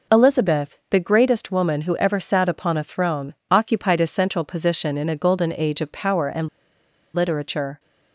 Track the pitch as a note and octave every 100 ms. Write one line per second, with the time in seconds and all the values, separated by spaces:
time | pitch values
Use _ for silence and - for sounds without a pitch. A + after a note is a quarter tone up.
0 | _ A3+ B3+ C4+ F3+ D3+ C#3+ _ _ G3
1 | E3+ G#3+ B3 A#3 - F#3 F3 D3 D#3+ E3+
2 | F#3+ G3+ - F#3+ F3+ E3 F3 D#3+ D3 -
3 | F3+ D3+ C#3 - _ G3 A3 A3 G3+ E3+
4 | E3 - F#3+ F3+ D#3 E3+ E3+ E3+ D3+ C#3+
5 | D#3 D3+ F3+ F#3 E3+ - D#3 D3 D3 -
6 | G3 F#3+ C#3 - D#3+ _ _ _ _ _
7 | _ F3 F3 D3+ C#3+ D#3 C#3 C#3 _ _
8 | _